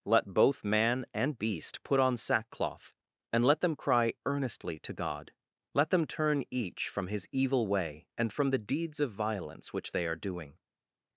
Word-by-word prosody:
Let 105 Hz, -3 st, +3 dB
both 135 Hz, +8 st, +4 dB
man 115 Hz, +4 st, +2 dB
and 135 Hz, 0 st, 0 dB
beast 105 Hz, -8 st, -3 dB
put 135 Hz, -, +2 dB
on 130 Hz, -2 st, +4 dB
sackcloth -, -, 0 dB, 0.4 s
and 115 Hz, +1 st, +3 dB
let 145 Hz, +4 st, +5 dB
them 170 Hz, -3 st, +2 dB
cry 120 Hz, -5 st, +2 dB
earnestly 130 Hz, -, -2 dB
to -, -, -5 dB
God; 75 Hz, +1 st, -5 dB, 0.4 s
let 145 Hz, +3 st, +3 dB
them 170 Hz, -4 st, +3 dB
turn 150 Hz, -3 st, +1 dB
each 120 Hz, -8 st, -3 dB
from 100 Hz, -, -3 dB
his 100 Hz, 0 st, -3 dB
evil 130 Hz, -3 st, +2 dB
way 85 Hz, -5 st, -2 dB
and 115 Hz, -1 st, 0 dB
from 145 Hz, -2 st, +1 dB
the 130 Hz, -6 st, 0 dB
deeds 150 Hz, +4 st, -1 dB
of 135 Hz, -6 st, +1 dB
violence 105 Hz, -1 st, -4 dB
which -, -, -4 dB
they 85 Hz, -, 0 dB
are 80 Hz, 0 st, -1 dB
doing. 85 Hz, -4 st, -7 dB
115 Hz, 175 wpm, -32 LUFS, 100-140 Hz, 0.4 s, let